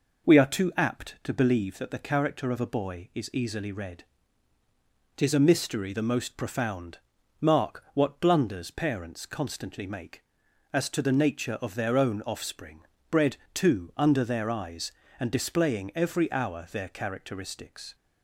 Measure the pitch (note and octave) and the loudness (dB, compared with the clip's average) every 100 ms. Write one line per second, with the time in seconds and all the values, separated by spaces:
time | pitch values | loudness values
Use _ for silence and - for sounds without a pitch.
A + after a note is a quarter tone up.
0 | _ _ - D3+ C#3 - F#3 - D3+ - | _ _ 8 8 8 2 0 0 -2 -4
1 | - - - G#2 B2+ B2 F#2+ - B2+ B2+ | -16 -12 -8 2 4 4 0 -8 -10 -10
2 | - C#3+ C#3+ - B2+ A#2+ A#2+ B2 F#2+ F2 | -2 -2 -2 -4 -6 -4 -2 -4 -4 -8
3 | F#2 - G#2+ C3 A#2 G#2+ G2+ G2 G2 E2+ | -10 -10 -6 -4 -4 -4 -8 -8 -10 -14
4 | - _ _ _ _ _ _ _ _ _ | -20 _ _ _ _ _ _ _ _ _
5 | _ - C#3+ D3 D3 E3 - A2+ G2 G2 | _ -2 2 6 6 6 2 -4 -4 -2
6 | A2+ B2 - - A#2+ - A2+ F#2 F2 - | 0 0 -2 -8 -6 -4 -4 -4 -12 -16
7 | _ _ _ _ D#3 D3+ G#2+ - _ - | _ _ _ _ 4 4 2 -8 _ 0
8 | C#3+ - F3 E3+ A2+ F#2 E2+ - D#3+ G#2 | 0 2 4 4 2 -4 -10 -6 -4 -4
9 | E2+ - - - B2 - G2+ - F#2+ G2+ | -8 -14 -14 -6 -6 -6 -10 -8 -8 -10
10 | E2+ - _ _ _ _ _ C#3+ - - | -12 -20 _ _ _ _ _ -4 -2 -2
11 | C3+ C3+ D3+ C#3+ - - A#2 G#2 A2+ B2+ | 2 4 4 0 -6 -4 -6 -2 2 2
12 | C3 G#2 A2+ G#2 - - E2+ D#2 _ _ | 2 0 -6 -6 -8 -12 -18 -20 _ _
13 | _ D#3+ C#3+ - _ - F#3 G#2+ E2+ - | _ 4 4 0 _ 2 2 2 -2 0
14 | D3 C3+ A#2+ A#2+ G#2+ A2+ F2 E2+ - _ | 4 4 2 -2 -2 -4 -8 -10 -10 _
15 | _ - A#2+ A#2+ - - D#3+ G#2+ G2 E3 | _ -6 -2 -2 -2 0 2 0 -4 -2
16 | E3+ F3 D#3+ C3 A2+ E2+ D#2+ G#2+ F#2 - | -2 0 0 0 -4 -6 -8 -8 -8 -6
17 | G#2 F#2+ - F#2+ F#2 - - - - - | -6 -6 -10 -10 -10 -12 -16 -16 -18 -18
18 | _ _ | _ _